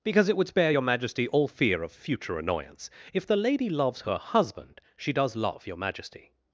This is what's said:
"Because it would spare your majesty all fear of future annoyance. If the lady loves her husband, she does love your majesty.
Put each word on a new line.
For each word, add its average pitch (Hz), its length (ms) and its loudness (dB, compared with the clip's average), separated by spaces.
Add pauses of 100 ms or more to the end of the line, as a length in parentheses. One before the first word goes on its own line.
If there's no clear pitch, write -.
"Because 202 260 4
it 202 80 2
would 190 100 2
spare 165 240 4
your 143 120 4
majesty 123 460 0
all 147 200 2
fear 92 360 0
of 82 80 -8
future - 480 -6
annoyance. 78 500 -4 (240)
If 185 120 -4
the 214 100 2
lady 247 340 0
loves 143 320 0
her 95 160 -2
husband, - 640 -2 (160)
she - 160 -4
does 135 240 0
love 110 320 -2
your 90 100 -8
majesty. - 540 -8 (220)